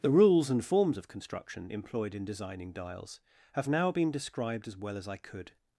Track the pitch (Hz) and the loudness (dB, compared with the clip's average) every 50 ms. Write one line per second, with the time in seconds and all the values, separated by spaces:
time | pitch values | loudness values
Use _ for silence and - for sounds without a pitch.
0 | - 139 135 175 214 202 180 165 147 131 131 120 107 - 180 196 202 170 127 101 | 4 6 8 8 10 10 8 6 4 4 0 0 2 2 2 4 4 2 0 -2
1 | - - - 101 - - - 95 - - - 107 90 90 107 104 101 - - 117 | -6 -10 -14 -14 -10 -8 -10 -10 -10 -10 -12 -12 -10 -8 -8 -8 -8 -6 -4 -4
2 | 107 104 95 104 98 95 104 98 104 95 95 92 90 92 - 98 90 90 90 90 | -4 -4 -6 -6 -6 -8 -6 -8 -8 -10 -8 -10 -12 -10 -10 -10 -10 -10 -10 -12
3 | - - - - _ _ _ _ _ _ _ 139 131 135 147 160 180 185 175 175 | -12 -16 -18 -20 _ _ _ _ _ _ _ -4 -2 0 0 2 2 0 2 2
4 | 165 160 147 143 - - - - 120 113 113 113 - 113 101 95 101 104 101 101 | 0 0 0 -4 -8 -8 -6 -4 -4 -4 -4 -6 -8 -10 -12 -10 -10 -8 -8 -8
5 | 92 104 98 95 - - - 98 87 - _ _ _ _ _ | -8 -10 -10 -12 -12 -14 -14 -14 -14 -14 _ _ _ _ _